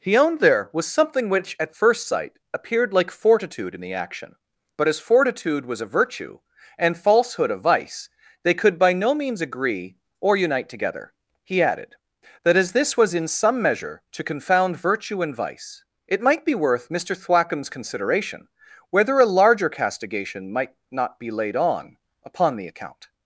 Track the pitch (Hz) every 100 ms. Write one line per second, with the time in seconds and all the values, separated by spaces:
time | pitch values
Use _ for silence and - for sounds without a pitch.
0 | 190 220 311 320 175 113 98 156 - -
1 | 311 269 214 190 - - 156 _ 220 226
2 | - 87 78 _ _ - - 233 240 190
3 | 180 - 220 226 190 - 92 87 90 92
4 | 87 - 82 _ _ _ _ - 151 151
5 | - 240 262 - 170 147 123 113 107 151
6 | 247 - 69 - _ _ - - 170 170
7 | 202 220 240 - 131 98 131 156 - -
8 | - _ _ _ 175 175 214 170 180 180
9 | 208 302 277 208 151 123 131 98 90 _
10 | _ _ 190 202 175 131 - 113 98 71
11 | - _ _ _ _ 185 147 87 - _
12 | _ _ _ _ 170 175 185 247 294 -
13 | 214 175 160 - 220 254 180 113 76 -
14 | _ - - 147 - 185 185 151 175 214
15 | - 202 165 117 82 64 - - _ _
16 | _ 190 247 320 - 233 147 120 - 170
17 | - 180 - 175 170 151 135 135 110 98
18 | 98 180 - - _ _ _ - _ 190
19 | 214 269 233 185 208 226 165 - 110 -
20 | 104 104 95 101 95 117 131 _ _ 131
21 | 123 _ 117 110 107 117 170 101 67 _
22 | _ _ - - 170 113 87 - 80 -
23 | - _